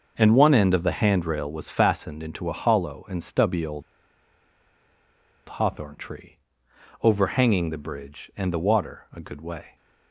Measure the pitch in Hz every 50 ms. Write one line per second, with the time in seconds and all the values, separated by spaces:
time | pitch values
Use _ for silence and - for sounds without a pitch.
0 | _ _ _ - 110 107 110 127 143 156 147 113 98 95 90 87 85 90 82 -
1 | 110 104 101 92 80 82 78 76 73 73 78 78 - - - - 110 98 85 -
2 | - - 73 78 80 80 - - 92 87 78 - - 117 113 101 87 76 71 -
3 | - - 92 87 - - - - 120 92 90 85 80 78 76 73 - _ _ _
4 | _ _ _ _ _ _ _ _ _ _ _ _ _ _ _ _ _ _ _ _
5 | _ _ _ _ _ _ _ _ _ - - - 113 98 - - 76 73 73 -
6 | - - - - - - _ _ _ _ _ _ _ _ _ _ - - - _
7 | - 113 104 98 98 90 - 127 127 120 104 92 87 80 78 76 73 80 73 69
8 | 69 71 71 - - - _ 104 98 92 85 82 85 98 110 104 82 67 71 -
9 | - _ - 85 78 - - 71 78 85 85 78 - - _ _ _ _ _ _
10 | _ _